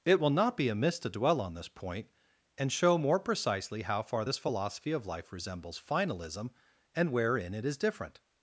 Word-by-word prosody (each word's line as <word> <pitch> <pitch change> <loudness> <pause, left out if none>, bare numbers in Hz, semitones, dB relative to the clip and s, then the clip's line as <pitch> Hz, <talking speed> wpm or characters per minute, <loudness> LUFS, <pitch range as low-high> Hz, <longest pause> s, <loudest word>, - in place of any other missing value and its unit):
It 185 +2 +7
will 150 -2 +4
not 215 +11 +4
be 145 - +3
amiss 140 +10 +2
to - - -5
dwell 170 - +3
on 90 -4 -5
this 85 0 -10
point, - - -9 0.5
and 135 -1 0
show 175 +5 +6
more 155 +4 +4
precisely 110 - -1
how 105 -1 0
far 110 0 -2
this 135 +2 0
philosophy 100 +10 -3
of 130 -11 -2
life 85 +2 -8
resembles 85 -2 -8
finalism 90 +8 -2 0.4
and 170 -1 +2
wherein 115 -5 +1
it 110 +4 -6
is 145 0 -1
different. 215 +8 -2
125 Hz, 190 wpm, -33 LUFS, 100-165 Hz, 0.5 s, It